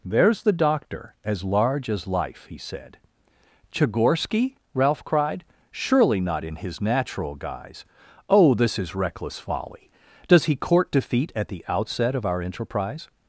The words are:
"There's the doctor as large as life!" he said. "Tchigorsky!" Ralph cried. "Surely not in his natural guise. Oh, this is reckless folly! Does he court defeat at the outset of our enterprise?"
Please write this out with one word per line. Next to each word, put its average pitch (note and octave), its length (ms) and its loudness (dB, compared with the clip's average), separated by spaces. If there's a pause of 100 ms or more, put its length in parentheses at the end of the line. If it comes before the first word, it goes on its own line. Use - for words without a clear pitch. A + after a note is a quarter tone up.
"There's C3+ 380 2
the A3 100 2
doctor D#3 600 -2 (100)
as G#2 200 -4
large A2+ 460 0
as G#2 180 -4
life!" F2 420 -4
he D#2+ 80 -14
said. C2+ 400 -14 (720)
"Tchigorsky!" D3+ 840 2 (180)
Ralph C#3 300 2
cried. D#3+ 400 -2 (260)
"Surely F3+ 500 2
not E2+ 240 -2
in D#2+ 120 -8
his F2 260 -8
natural G#2 540 -2
guise. C#2+ 500 -12 (420)
Oh, E3+ 280 6
this A2+ 240 0
is F#2 160 -8
reckless F2 420 -6
folly! - 540 -8 (360)
Does F3 180 6
he D3+ 100 0
court F3 360 0
defeat B2+ 460 0
at G#2+ 120 -2
the F#2 200 -10
outset A2+ 460 -2
of A#2+ 100 -4
our F2+ 160 -2
enterprise?" G2 720 -6 (180)